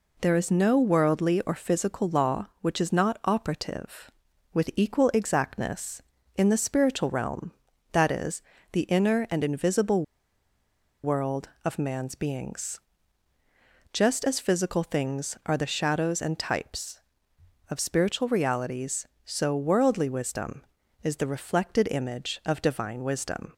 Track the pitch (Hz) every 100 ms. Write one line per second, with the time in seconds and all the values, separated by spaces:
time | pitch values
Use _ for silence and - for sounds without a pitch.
0 | _ _ 180 170 175 180 202 262 240 165
1 | 156 156 170 175 - 165 - 170 196 -
2 | 190 156 131 131 202 _ 165 - 170 175
3 | 202 - - 220 - 151 - - - -
4 | - _ _ _ _ 165 165 - 208 -
5 | 262 220 208 151 135 - 131 - - -
6 | _ _ _ - 196 226 - 277 277 262
7 | 139 127 80 - - _ _ _ _ 165
8 | 160 - - - _ _ _ 180 - 180
9 | 202 226 226 160 147 143 175 185 208 202
10 | 151 _ _ _ _ _ _ _ _ _
11 | 147 143 135 139 - _ 165 - 139 131
12 | 131 - 151 131 127 - - - _ _
13 | _ _ _ _ _ _ _ _ _ -
14 | 214 - 269 262 - 180 185 175 165 151
15 | 135 139 143 - - 151 143 - 151 151
16 | 165 170 156 160 - 98 - - - -
17 | _ _ _ _ - _ _ 143 - 160
18 | 190 - 240 226 135 123 123 127 131 -
19 | - _ - - 147 143 143 208 262 196
20 | 143 127 123 - - - _ _ _ _
21 | 156 147 139 139 - 175 185 - 208 139
22 | 127 123 - - - 156 160 131 107 123
23 | 131 139 - - 50